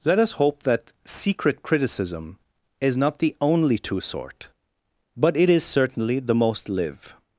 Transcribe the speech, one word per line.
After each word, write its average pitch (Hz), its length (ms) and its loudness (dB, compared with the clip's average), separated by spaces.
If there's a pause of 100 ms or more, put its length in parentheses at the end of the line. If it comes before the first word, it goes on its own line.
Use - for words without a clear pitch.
Let 175 140 2
us 220 140 2
hope 143 320 0
that 120 300 -2 (100)
secret - 580 -2
criticism 92 760 -2 (420)
is 135 160 0
not 143 220 0
the - 240 -2
only 147 360 2
two 95 220 -6
sort, - 480 -10 (680)
but 156 220 0
it 175 140 4
is 170 120 4
certainly 127 580 0
the 120 140 0
most 113 360 0
live. 87 460 -6 (220)